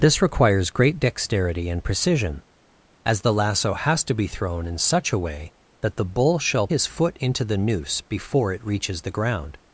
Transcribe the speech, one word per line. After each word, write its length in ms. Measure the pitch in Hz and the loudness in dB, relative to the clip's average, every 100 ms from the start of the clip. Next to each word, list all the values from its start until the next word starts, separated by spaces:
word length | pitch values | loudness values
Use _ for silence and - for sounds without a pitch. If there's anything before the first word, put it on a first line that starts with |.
This 180 | 151 - | 4 4
requires 520 | 180 - 117 98 90 | 0 4 6 6 2
great 280 | - 131 160 | 2 2 4
dexterity 680 | 127 - - 101 90 85 87 | -2 -2 -2 0 0 -2 -2
and 140 | 87 | -4
precision, 580 | - 98 180 160 92 73 _ _ _ _ _ _ | -2 -2 2 2 0 -6 _ _ _ _ _ _
as 160 | - 110 | -2 0
the 100 | 120 | 2
lasso 440 | 104 104 101 110 | 2 2 0 -2
has 280 | 95 147 160 | 0 0 0
to 100 | - | 0
be 100 | 110 | 0
thrown 400 | 98 - 95 85 | -2 -2 -4 -4
in 140 | 85 85 | -4 -2
such 340 | - 170 - | 0 0 0
a 60 | 101 | -2
way 340 | 85 73 80 _ _ _ | -2 -6 -12 _ _ _
that 120 | 110 | -4
the 80 | - | -2
bull 360 | 98 107 139 170 | -4 2 2 2
shall 280 | - 127 101 | 0 -2 0
his 200 | - - | -2 -2
foot 300 | - 170 - | 0 -2 0
into 260 | 127 127 | -2 -2
the 140 | 110 101 | 0 0
noose 440 | 104 98 71 - | 2 0 -2 -8
before 520 | - 104 - 143 104 | -4 -8 0 0 0
it 120 | 92 | -2
reaches 360 | 107 104 - 87 | -2 -2 -2 -6
the 100 | 98 | -6
ground. 460 | 104 113 104 73 73 _ | -2 -2 -2 -6 -14 _